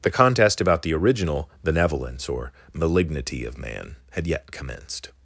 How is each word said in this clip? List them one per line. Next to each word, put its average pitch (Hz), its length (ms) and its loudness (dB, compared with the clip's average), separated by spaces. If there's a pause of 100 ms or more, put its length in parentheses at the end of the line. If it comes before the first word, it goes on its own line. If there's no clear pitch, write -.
The 101 100 2
contest 123 480 4
about 87 220 4
the 80 140 -2
original 82 540 0 (140)
benevolence 76 640 0
or 62 240 -6 (220)
malignity 76 720 -2
of 58 140 -10
man 50 380 -12 (140)
had 82 140 -6
yet 80 260 -4
commenced. - 600 -12 (140)